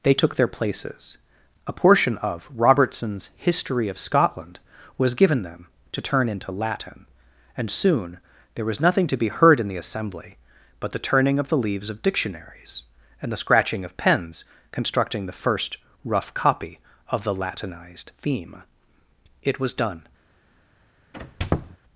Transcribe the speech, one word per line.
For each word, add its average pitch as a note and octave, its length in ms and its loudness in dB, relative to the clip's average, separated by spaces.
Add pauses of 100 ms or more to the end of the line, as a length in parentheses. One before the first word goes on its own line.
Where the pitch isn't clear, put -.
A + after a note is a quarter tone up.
They C#3 120 6
took - 200 0
their B2 120 2
places; - 720 -6 (480)
a B2+ 60 -6
portion F3 440 4
of F2+ 340 -6
Robertson's A#2+ 880 2
History B2 500 0
of F#2+ 120 -4
Scotland - 600 0 (380)
was C3 160 2
given C#3+ 300 4
them E2+ 240 -14 (240)
to - 100 -8
turn C3 260 0
into G2+ 240 -4
Latin; G#2+ 540 -6 (500)
and A2+ 140 -4
soon G2+ 500 2 (360)
there A2 100 -4
was G#2+ 140 -2
nothing F3+ 260 4
to C#3 120 -2
be A2+ 100 0
heard D#3 320 6
in G#2 80 -2
the F#2+ 100 -6
assembly F2+ 640 -8 (400)
but G#2 120 -4
the - 140 -6
turning C#3 320 2
of C#3 120 -2
the D#3 80 2
leaves G#2 340 -2
of G#2 100 -10
dictionaries, - 800 -4 (400)
and A2+ 100 -6
the G#2+ 60 -2
scratching G#2+ 480 2
of E2+ 100 -12
pens F#2 480 -2 (280)
constructing A2 560 -2
the F2+ 120 -12
first - 380 -2 (260)
rough G#2+ 300 -2
copy - 460 -2 (300)
of A2 140 -2
the G#2 120 0
Latinized F2+ 840 -8
theme. F#2 460 -6 (800)
It C3+ 160 -2
was C3 120 0
done. F#2 360 -4 (1900)